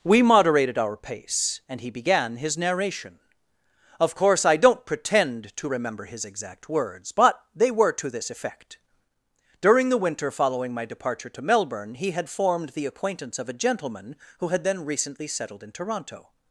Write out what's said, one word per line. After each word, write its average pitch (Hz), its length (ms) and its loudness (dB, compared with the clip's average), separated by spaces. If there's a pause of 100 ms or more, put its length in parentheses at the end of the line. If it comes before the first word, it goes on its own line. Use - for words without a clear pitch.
We 220 200 6
moderated 156 560 6
our 107 180 -2
pace, - 720 -6
and 127 100 -10
he 120 120 -10
began 123 460 0
his 147 200 -4
narration. 180 640 -6 (800)
Of 165 160 2
course 190 300 2
I 156 120 6
don't 226 260 6
pretend 143 760 -2
to 151 120 -8
remember 120 380 -6
his 113 200 -12
exact 98 460 -14
words, 110 420 -4
but 220 300 4 (140)
they 226 160 2
were 208 220 2
to 139 180 -8
this 113 180 -8
effect. - 480 -10 (840)
During 254 300 4
the 254 80 2
winter 156 340 -2
following 127 400 0
my 120 140 -6
departure 120 460 -8
to - 100 -14
Melbourne, 123 540 0
he 180 160 -4
had 160 180 -4
formed 175 420 -2
the 151 140 -6
acquaintance 147 540 -6
of 123 100 -8
a 127 60 -8
gentleman 135 600 -4 (240)
who 175 100 -4
had 170 140 -2
then 185 220 -4
recently 143 420 -6
settled 107 360 -10
in 107 80 -16
Toronto. 185 580 -10 (220)